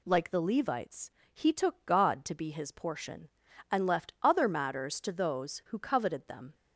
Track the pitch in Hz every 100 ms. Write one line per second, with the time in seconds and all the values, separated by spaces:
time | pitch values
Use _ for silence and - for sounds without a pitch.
0 | - 180 170 185 170 254 233 123 - -
1 | - _ _ - 311 311 370 - - 185
2 | 185 131 - 160 156 151 147 - 170 156
3 | - - 165 _ _ - - 196 185 170
4 | - _ 269 359 240 156 135 135 135 -
5 | - 175 175 131 139 - _ 214 - 262
6 | 208 143 - 123 131 - _